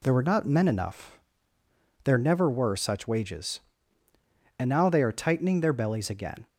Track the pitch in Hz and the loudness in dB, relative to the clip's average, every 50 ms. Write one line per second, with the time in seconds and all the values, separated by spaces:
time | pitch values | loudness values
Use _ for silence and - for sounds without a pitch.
0 | - 135 127 127 127 165 202 214 - 123 143 160 185 175 117 92 90 87 - - | 2 2 2 2 2 2 0 0 2 2 2 4 4 4 2 0 -2 -4 -8 -14
1 | - - - _ _ _ _ _ _ _ _ _ _ _ _ _ _ _ _ _ | -20 -20 -20 _ _ _ _ _ _ _ _ _ _ _ _ _ _ _ _ _
2 | _ 139 135 120 123 151 175 175 185 151 120 127 127 110 98 - - - 104 98 | _ 2 2 2 4 2 2 2 2 0 2 0 0 0 0 -2 -2 -4 -4 -4
3 | - - 113 110 107 95 87 78 - - - - _ _ _ _ _ _ _ _ | -4 -4 -4 -4 -4 -6 -10 -10 -10 -10 -10 -12 _ _ _ _ _ _ _ _
4 | _ _ _ _ _ _ _ _ _ _ _ - 127 123 135 156 180 185 165 156 | _ _ _ _ _ _ _ _ _ _ _ -4 -2 0 2 2 2 4 4 4
5 | 131 113 107 - - 160 170 165 175 185 185 180 160 160 143 120 110 107 110 110 | 2 2 0 -2 -2 -2 0 0 0 0 0 2 0 0 0 0 -2 -2 -2 -4
6 | 104 - 104 98 101 78 - - 117 _ _ | -6 -6 -8 -8 -8 -10 -10 -12 -16 _ _